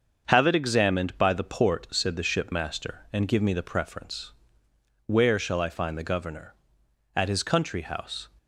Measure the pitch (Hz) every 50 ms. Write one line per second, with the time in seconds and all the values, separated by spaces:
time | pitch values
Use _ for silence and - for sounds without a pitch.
0 | _ _ _ _ _ - 127 123 135 165 170 170 139 120 113 117 104 98 92 92
1 | 90 87 - - 101 95 95 87 92 - - - 123 98 87 - - - - -
2 | - 92 85 87 82 - - 98 - - 87 85 80 80 - - - - - -
3 | - - - 104 101 92 117 107 104 104 92 87 - - - 95 78 - - -
4 | - - - - - - - _ _ _ _ _ _ _ _ _ _ _ _ _
5 | _ - 107 110 120 120 110 101 - - 95 87 85 82 - - 87 80 80 78
6 | 80 - 92 90 82 82 76 76 - - _ _ _ _ _ _ _ _ _ _
7 | _ _ _ - 95 98 101 95 - - - 165 160 - - 87 80 - 80 -
8 | - - - - - - _ _ _